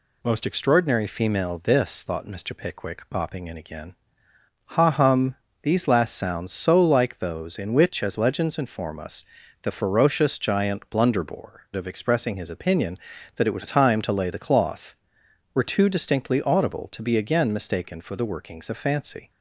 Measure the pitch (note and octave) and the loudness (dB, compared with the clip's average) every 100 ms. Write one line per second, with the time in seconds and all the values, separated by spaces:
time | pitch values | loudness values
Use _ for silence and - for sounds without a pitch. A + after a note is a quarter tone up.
0 | _ _ A#2+ A2 - - - D#3+ E3 A#2 | _ _ -2 -2 -2 -2 4 4 4 0
1 | G#2 - A2 G#2 F2+ E2+ G#2+ C3+ - - | -2 -2 0 0 -2 -4 2 2 2 -4
2 | - E2+ - F#2 - - F2+ - F2 E2 | -4 -6 -6 -10 -10 -8 -10 -8 -12 -12
3 | - G2 D#2+ F2+ F2 E2 D#2 D#2 D#2+ - | -8 -6 -4 -8 -10 -12 -12 -14 -14 -18
4 | _ _ _ _ _ _ _ - E3 C#3+ | _ _ _ _ _ _ _ 2 2 6
5 | C3+ C3 C3 - _ _ C#3+ F3+ - A#2+ | 4 4 0 -6 _ _ -2 0 4 4
6 | A#2 - F#2+ E2+ F2+ - - F3+ E3+ C3+ | 4 0 -2 -4 -2 0 4 6 6 4
7 | B2 - F2 E2 E2 - G2+ B2 F3 - | 2 -2 -6 -4 -6 -6 0 4 4 2
8 | G2+ G#2+ A#2 C#3 D#3+ D#3 C3 - E2 D#2 | -4 0 0 0 -2 -4 -8 -6 -8 -8
9 | - - - - - _ - - G2 G#2 | -6 -8 -8 -20 -20 _ -8 -2 0 4
10 | C#3+ - D3+ - - G2+ G2+ G2+ - G#2+ | 4 4 0 0 0 0 0 -4 -4 2
11 | A#2+ G#2+ D#2+ - - - _ G2 F#2 - | 2 2 -4 -10 -14 -20 _ -8 -6 -4
12 | - B2 A#2+ G2 F2 E2 F3+ F#3+ F#2 F#2 | 0 0 0 -4 -8 -4 0 0 0 -6
13 | - - - - A2 G2 - C#3+ C3+ A2 | -16 -20 -20 -2 0 0 2 4 4 2
14 | - G2+ F2+ E2+ - C3 D#2+ - - _ | 0 0 -2 -4 2 2 2 -6 -18 _
15 | _ _ _ _ _ C3+ - - G3+ F#3 | _ _ _ _ _ -2 0 2 2 2
16 | - C#3 - C3 C#3 F3+ C#3 - F2+ - | 0 -2 0 -2 2 2 0 -4 -10 -8
17 | A2+ A2+ G#2+ E3 B2+ G#2 - F#2+ F2 D#2+ | 0 0 2 0 2 0 -2 -4 -4 -14
18 | - G2 A#2 D#2+ - E2 - A2 C#3+ D3 | -10 -6 -4 -6 -10 -10 -8 -4 -2 -2
19 | - - - _ | -4 -6 -12 _